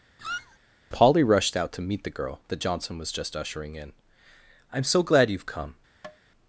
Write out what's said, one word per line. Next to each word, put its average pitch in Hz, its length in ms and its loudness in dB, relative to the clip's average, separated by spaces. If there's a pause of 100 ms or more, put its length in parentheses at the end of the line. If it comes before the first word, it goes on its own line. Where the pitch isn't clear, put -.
(920)
Polly 160 320 6
rushed 104 320 4
out - 160 -4
to 92 100 -8
meet 101 220 -4
the 82 60 -6
girl 67 380 -8
that - 120 -6
Johnson 87 400 -6
was 80 140 -8
just 80 240 -8
ushering 78 400 -8
in. 76 160 -14 (800)
"I 127 40 -6
am 135 60 -2
so 175 220 2
glad 131 260 6
you've 95 160 -6
come!" 76 300 -10 (720)